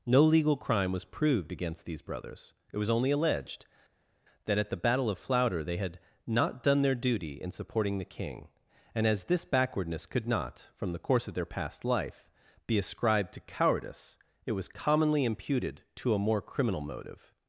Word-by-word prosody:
No 130 +4 +8
legal 155 -2 +6
crime 100 -8 +1
was 95 0 -3
proved 130 - +1
against 85 -2 -5
these 80 -4 -7
brothers: - - -10 0.2
it - - -3
was 105 +1 0
only 120 +4 +3
alleged, 150 +3 0 0.8
that 105 -1 +2
at 105 0 0
the - - -4
battle 125 -1 +3
of 95 - -4
Flouder 125 -10 +1
they 85 +2 -3
had 90 -2 -4 0.3
not 120 +2 +1
done 140 0 +5
their 135 -1 +4
duty 115 - -1
in 90 +5 -7
supporting 100 -2 -2
the 95 - -5
king; - - -8 0.5
and 110 0 +2
as 105 -4 +2
this 180 -1 +1
backwardness 95 - 0
could 115 +6 -3
not, 85 - -2
from 90 - -4
the 85 - -8
course - - +3
of - - -7
their - - -2
past - - -6
life, - - -2 0.4
be 115 - +2
ascribed 105 0 +1
to - - -9
cowardice, - - -1 0.3
it - - -1
was 95 - -4
commonly 150 -2 +3
imputed 125 +3 -2
to 120 - +1
a 100 -1 +1
more 110 -1 +2
criminal - - -1
motive. 75 -1 -10
110 Hz, 185 wpm, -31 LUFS, 95-130 Hz, 0.8 s, No